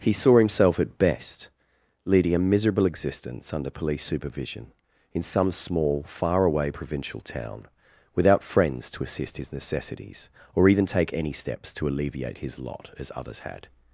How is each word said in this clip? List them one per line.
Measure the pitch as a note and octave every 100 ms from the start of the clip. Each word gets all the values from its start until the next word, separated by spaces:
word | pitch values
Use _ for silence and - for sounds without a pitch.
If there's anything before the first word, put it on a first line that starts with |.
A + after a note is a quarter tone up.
He | A2+
saw | G#2+ C#3 A#2+
himself | A2 - F#2+ E2+
at | - -
best | F2+ C2 - - - _ _ _ _ _
leading | F#2 F#2+ E2+
a | E2+
miserable | F#2 G2+ A2 G2+ F#2+
existence | D#2 C#2+ - - A#1+ -
under | D#2 C#2
police | - D#2 D2
supervision, | - D2+ C#2+ C#2 B1+ - A#1 _ _ _ _
in | F2
some | F2 G#2 F#2+
small, | E2+ - E2+ D2+ D2 D2
faraway | - F2 F2+ F#2 D2+ D2
provincial | D2 C#2 D2 - G#1+
town, | - B1 A1+ G#1+ G1+ _ _ _ _
without | - F2+ G2
friends | - - D#2+ B1+ -
to | -
assist | C2+ - C2+ -
his | C2+
necessities | C#2+ - C#2+ - - G1+ - - _ -
or | - F#2+
even | G2+ F#2+
take | F#2+ E2+
any | D2+ D#2
steps | C#2 - A#1 -
to | - D2
alleviate | C#2 C#2+ C2+ B1 -
his | C2+ -
lot | B1+ - - -
as | C#2
others | - B1 -
had. | - G1+ - _ _